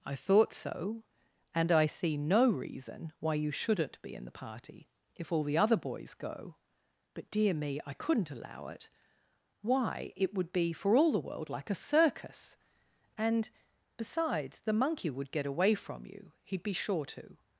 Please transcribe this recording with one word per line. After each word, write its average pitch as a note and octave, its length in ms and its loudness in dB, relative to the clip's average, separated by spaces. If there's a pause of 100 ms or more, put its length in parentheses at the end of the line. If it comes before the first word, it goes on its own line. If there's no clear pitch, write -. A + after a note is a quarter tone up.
"I C#3 100 -4
thought G3+ 360 6
so; - 520 -6 (500)
and E3 180 4
I D#3 140 8
see D#3 320 -2
no F#3 320 4
reason D#3 680 -4
why D#3 160 0
you D3+ 160 0
shouldn't F3 500 -2
be - 140 -10
in - 120 -10
the - 60 -10
party, - 580 -14 (280)
if - 160 -6
all D#3 100 2
the D3 160 0
other A3 180 4
boys A#2 380 -6
go. - 400 -8 (600)
But, - 180 -10
dear G#3 200 4
me, D3 320 -2
I C#3 100 -10
couldn't B3 360 0
allow C#2 380 -10
it. - 200 -12 (720)
Why, A3 540 -2
it F#3+ 200 0
would F3+ 180 -2
be, E3+ 200 2
for G3+ 240 2
all D#4+ 140 6
the G#3+ 100 2
world, C#3+ 300 -6
like C3+ 220 -6
a G3 40 0
circus. - 840 0 (600)
And, A3+ 320 0 (480)
besides, A3+ 640 -2
the A3 140 0
monkey B3 360 2
would C3+ 220 -4
get C#3+ 140 -2
away F3 300 4
from B2 300 -10
you; - 280 -14 (100)
he'd F#3 200 -6
be G3+ 100 -2
sure E3+ 320 0
to." - 320 -14 (220)